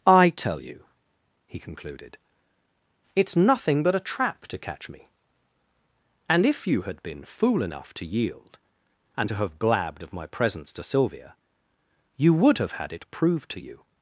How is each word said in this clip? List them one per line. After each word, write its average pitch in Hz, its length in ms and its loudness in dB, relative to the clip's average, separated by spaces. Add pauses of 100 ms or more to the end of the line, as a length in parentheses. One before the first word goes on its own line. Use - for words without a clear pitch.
"I 185 240 8
tell 85 300 -4
you," - 260 -16 (600)
he 90 120 -14
concluded, 73 580 -14 (960)
"it's 190 200 0
nothing 170 480 4
but 175 120 2
a 190 60 -2
trap - 480 -6
to - 100 -8
catch - 300 -12
me. - 220 -18 (1160)
And 170 180 4
if 294 200 -2
you 127 160 0
had 87 200 -10
been 73 220 -12
fool 220 380 0
enough 76 320 -8
to - 120 -10
yield, 101 520 -6 (600)
and 107 100 -2
to 107 80 -6
have 95 220 -4
blabbed 92 460 -2
of 80 100 -14
my 85 120 -8
presence 95 480 -4
to 82 100 -10
Sylvia, 82 500 -2 (840)
you 160 180 4
would 226 240 4
have 95 140 -4
had 76 200 -8
it - 180 -14
proved 165 400 -2
to 92 100 -10
you." 62 240 -16 (180)